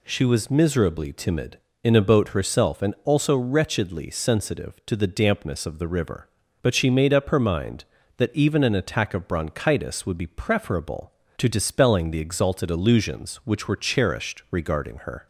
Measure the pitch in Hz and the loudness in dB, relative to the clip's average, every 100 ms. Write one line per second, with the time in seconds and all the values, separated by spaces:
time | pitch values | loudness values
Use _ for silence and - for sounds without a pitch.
0 | - - 127 120 - 135 160 135 92 78 | -8 0 2 2 2 2 4 4 2 0
1 | 71 - - 80 62 - _ _ 117 113 | -8 -6 -2 -2 -4 -16 _ _ 4 4
2 | 98 107 - 101 - - 95 - 101 - | 6 4 4 -2 0 2 0 0 -4 -4
3 | - 143 - 135 123 147 151 - 90 80 | 0 0 2 0 2 0 0 -2 -4 -6
4 | 67 - - 110 - 85 - - - 107 | -10 -4 0 0 -2 -10 -10 -14 -6 -2
5 | 101 90 107 101 71 - - 78 85 87 | -2 2 2 2 -4 -8 -10 -6 -4 -4
6 | 71 50 - _ _ _ 123 - 131 127 | -4 -10 -16 _ _ _ -2 2 2 4
7 | 139 139 - 151 113 80 58 62 - _ | 4 2 2 0 2 0 -6 -12 -18 _
8 | _ _ 123 156 147 151 131 98 - - | _ _ -2 2 2 4 2 0 -2 -4
9 | 104 95 - 85 80 - - 135 67 - | -2 -4 -4 -4 -4 -4 0 0 -2 -8
10 | - 85 85 - - 226 - 87 76 50 | -6 -6 -8 -8 -4 -4 -2 -4 -4 -12
11 | - _ _ - 123 104 - - 127 98 | -12 _ _ -4 -2 0 -2 4 4 4
12 | 82 80 80 85 95 95 87 85 101 117 | 2 -4 -6 -2 -2 0 -4 0 4 4
13 | 98 58 - - - 104 - 101 - - | 2 -8 -12 -12 -4 -4 -2 -4 -2 0
14 | 107 64 - - _ 92 78 76 69 57 | 0 -2 -8 -12 _ -4 -2 -4 -4 -12
15 | - - | -12 -12